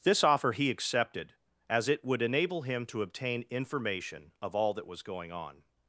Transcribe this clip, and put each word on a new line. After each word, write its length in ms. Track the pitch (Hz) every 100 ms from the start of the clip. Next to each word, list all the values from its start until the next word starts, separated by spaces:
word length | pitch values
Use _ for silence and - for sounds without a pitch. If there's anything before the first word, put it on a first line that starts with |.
This 200 | 175 208
offer 300 | 160 143 127
he 180 | 113 139
accepted, 640 | 117 - 123 117 90 78 _ _ _ _
as 180 | 113 113
it 160 | 151
would 200 | 123 123
enable 400 | 117 135 175 175
him 240 | 127 123 120
to 160 | 113
obtain 420 | 98 - 127 120 117
information 800 | 123 131 143 110 92 - 76 76 _
of 160 | 98 104
all 180 | 107
that 140 | 101 -
was 140 | 87
going 300 | - 92 85
on. 320 | 87 76 71 _ _